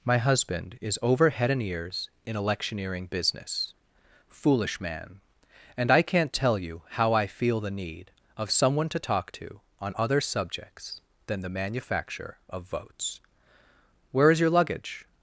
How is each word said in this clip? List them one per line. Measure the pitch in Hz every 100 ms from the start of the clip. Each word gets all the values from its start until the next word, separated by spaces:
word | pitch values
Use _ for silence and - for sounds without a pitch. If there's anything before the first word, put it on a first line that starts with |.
My | 123 120
husband | 127 131 - 87 87 -
is | 110 -
over | 117 127 160
head | - 120
and | 135
ears | 104 85 87 - - _
in | -
electioneering | 107 101 104 - 104 95 90
business, | 92 92 82 - - - - _ _ _ _ _ _
foolish | - 156 131 98 -
man, | 90 80 85 95 _ _ _ - - -
and | 120
I | 139
can't | 170 180 156
tell | - 131 107
you | 85 82 -
how | - 113
I | 110 104
feel | - 120 113
the | 104
need | 98 87 85 90 _ _
of | - 104
someone | - 131 143 160
to | -
talk | - 101 -
to | - - 101 _ _
on | 98
other | 98 113 143
subjects | - 113 90 - - - - - _ _ -
than | 98
the | 92
manufacture | 92 98 120 - 90 - - 82 - -
of | 92 90
votes. | 78 - - - - _ _ _ _ _ _ _ _ _
Where | 131 151
is | 160
your | 165
luggage?' | 175 170 - - - - _